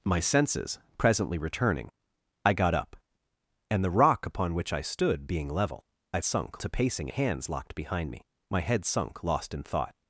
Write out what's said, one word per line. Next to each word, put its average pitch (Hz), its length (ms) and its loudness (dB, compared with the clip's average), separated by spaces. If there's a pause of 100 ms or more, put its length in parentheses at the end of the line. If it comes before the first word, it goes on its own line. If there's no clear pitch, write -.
My 90 160 2
senses - 600 2 (180)
presently 107 400 2
returning, 78 520 0 (540)
I 104 100 6
got 90 200 4
up, - 220 -2 (720)
and 98 140 2
the 92 80 2
rock 127 340 4
upon 87 300 -2
which 87 180 -2
I 71 80 -2
stood 80 460 -2
being 78 200 -2
level, 76 360 -2 (280)
I 90 140 -2
sunk - 360 -4
to - 100 -6
pacing 120 400 -2
hands 87 400 -2
locked - 280 -8
behind 78 360 -4
me, - 120 -12 (260)
my 92 120 2
head 98 260 0
sunk, - 360 -4
lost 80 300 -2
in 73 100 -6
thought. 73 300 -2 (160)